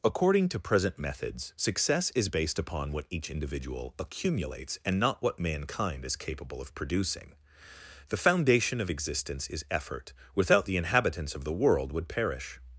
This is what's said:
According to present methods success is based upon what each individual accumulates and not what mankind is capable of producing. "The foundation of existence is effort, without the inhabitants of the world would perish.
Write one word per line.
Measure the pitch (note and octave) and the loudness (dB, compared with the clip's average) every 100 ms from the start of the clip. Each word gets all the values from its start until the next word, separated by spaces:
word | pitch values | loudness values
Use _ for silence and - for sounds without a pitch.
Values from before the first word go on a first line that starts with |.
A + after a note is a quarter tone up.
According | - - F#3 G3 F#3 | 2 4 4 6 4
to | - | 0
present | - G#2 F#2+ - | 2 2 2 -2
methods | D2 C2 A1+ A#1 - | -6 -4 -6 -6 -12
success | - - G2 - D3+ F3+ | -4 -2 0 2 2 2
is | B2+ G2 | 0 0
based | D#2+ D#2+ - | 0 0 -2
upon | C#2+ D#2 C#2+ | -2 -4 -2
what | D2 - | -4 -4
each | E2+ D2+ | -8 -4
individual | D2 C#2 C#2 C2 B1 B1+ - | -4 -4 -4 -6 -6 -8 -8
accumulates | F2+ - F#3+ C#3+ C2 A#1+ C2+ - - | -8 -2 0 0 -2 -6 -10 -6 0
and | F#2+ | 2
not | B2 - | 2 2
what | A#2+ - | -2 0
mankind | E2+ D2+ D2 - G2+ C2+ B1+ | -2 -2 -4 -2 -2 -2 -6
is | - | -6
capable | - C#2 C2+ C2 | -6 -6 -8 -8
of | C2 | -10
producing. | - C#2 F#2 F#2 - - - _ - - - - - - | -8 0 0 0 -4 -12 -20 _ -20 -20 -20 -20 -20 -6
"The | - | 4
foundation | F3+ F3+ C3+ A#2+ - B2 | 4 6 6 6 4 -2
of | F#2 | -2
existence | C#2+ D#2 D2 - C#2 - | -2 -4 -4 -4 -6 -6
is | F2 - | -8 -4
effort, | E2+ - B1+ - - - | -4 -4 -10 -10 -20 -4
without | - F#2+ G2+ | 0 4 4
the | G2 F#2 | 4 -2
inhabitants | E2+ B2 A2+ E2+ D2 C#2+ | 2 2 2 -2 -6 -6
of | |
the | C#2 | -4
world | E2+ C3+ D#2 C2+ | 2 4 4 2
would | D#2+ D#2+ | -4 -4
perish. | - G#2+ C2 - - - | -4 -2 -4 -10 -14 -18